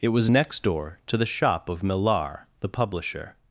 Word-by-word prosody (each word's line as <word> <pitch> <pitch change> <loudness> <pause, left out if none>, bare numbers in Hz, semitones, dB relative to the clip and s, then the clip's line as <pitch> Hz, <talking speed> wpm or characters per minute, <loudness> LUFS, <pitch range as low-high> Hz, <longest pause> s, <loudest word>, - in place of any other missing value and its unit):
It 115 - +2
was 115 0 +4
next 135 +4 +4
door 80 -4 -2
to - - 0
the 115 - +2
shop 110 -4 +1
of 85 -1 -6
Millar 95 -6 0
the 100 - -3
publisher. 100 -5 -4
100 Hz, 190 wpm, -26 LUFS, 90-115 Hz, -, was